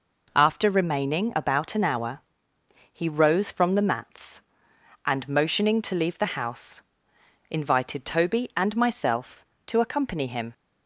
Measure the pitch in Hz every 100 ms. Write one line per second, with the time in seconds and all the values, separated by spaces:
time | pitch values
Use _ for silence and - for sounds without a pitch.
0 | _ _ _ 143 151 - 208 190 175 139
1 | 139 160 226 156 151 139 160 214 180 123
2 | 117 139 _ _ _ _ _ _ _ _
3 | 165 151 156 170 202 - 180 196 202 113
4 | - - - - _ _ _ _ _ _
5 | - 135 127 143 160 - 208 226 - 180
6 | 165 - 202 - 120 120 - - _ _
7 | _ _ _ _ _ 160 147 131 127 139
8 | - 165 175 233 254 - 196 208 240 -
9 | 131 117 - - _ _ - 226 233 294
10 | 269 165 131 123 113 - _ _